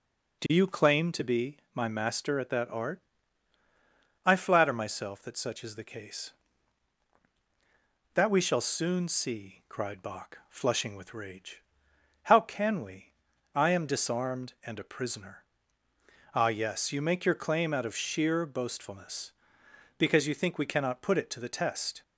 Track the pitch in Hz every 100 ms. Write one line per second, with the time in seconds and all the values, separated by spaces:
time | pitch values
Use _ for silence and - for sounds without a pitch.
0 | _ _ _ _ - 170 190 - 151 147
1 | 170 156 127 120 127 151 _ - 117 107
2 | 110 - - 143 - 123 120 113 120 190
3 | _ _ _ _ _ _ _ _ _ _
4 | _ _ 185 185 - 175 151 117 107 -
5 | 104 98 - - 127 113 113 104 107 113
6 | 104 - - _ _ _ _ _ _ _
7 | _ _ _ _ _ _ _ _ _ _
8 | _ 175 214 196 175 123 - - 165 180
9 | 175 - 139 110 98 - _ - 101 98
10 | 104 92 - - _ - 127 113 117 101
11 | 92 113 98 92 - - _ _ _ _
12 | _ _ - 220 220 - 208 196 101 92
13 | - _ _ _ _ 143 160 180 147 139
14 | - 117 131 127 127 _ - 104 - -
15 | 127 110 95 101 _ _ _ _ _ _
16 | _ _ - 127 117 107 110 98 - 143
17 | 151 180 185 165 - 160 165 143 117 -
18 | - - 156 165 165 127 123 - - 98
19 | - - - _ _ _ - - - _
20 | - 160 143 143 180 - 143 151 135 127
21 | - 180 - 123 120 - 170 - - -
22 | _